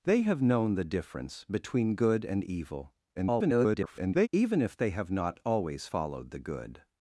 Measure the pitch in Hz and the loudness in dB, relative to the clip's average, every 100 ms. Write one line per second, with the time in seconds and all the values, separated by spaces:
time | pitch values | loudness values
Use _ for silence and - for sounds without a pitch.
0 | - 233 214 160 127 120 110 92 82 90 | 2 2 2 4 4 4 2 0 0 -2
1 | - 69 67 - - 98 - 127 110 104 | -4 -8 -10 -12 -6 -6 -2 0 0 4
2 | 113 110 - 98 - 87 78 71 69 _ | 4 2 0 -4 -2 -6 -6 -10 -10 _
3 | _ - 95 120 170 120 110 107 - - | _ -4 0 2 2 4 4 2 -4 -4
4 | 92 127 226 190 240 202 110 - 117 92 | 0 2 2 2 2 2 0 0 -2 -2
5 | 87 95 87 - 117 113 82 71 - 92 | -2 -2 -2 -4 -2 0 0 -6 -6 -4
6 | 78 67 64 69 71 69 57 62 _ _ | -4 -6 -10 -10 -8 -8 -8 -16 _ _